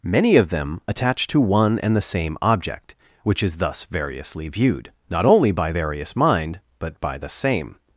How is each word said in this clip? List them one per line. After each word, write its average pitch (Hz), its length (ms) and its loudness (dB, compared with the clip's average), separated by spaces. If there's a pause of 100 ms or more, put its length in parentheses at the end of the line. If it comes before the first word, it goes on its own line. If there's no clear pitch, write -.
Many 165 320 4
of 101 140 6
them 78 380 -4
attach - 400 -2
to 151 120 2
one 107 400 4
and 110 140 0
the 107 60 4
same 80 400 -2
object, - 540 -2 (280)
which 104 200 0
is 85 160 -2
thus 82 260 -2
variously 73 640 -6
viewed, 95 440 0 (180)
not 85 160 0
only 175 260 6
by 82 220 -2
various 76 440 -4
mind, 95 440 0 (180)
but 82 220 -10
by 71 180 -6
the 76 120 -12
same. 80 480 -4 (180)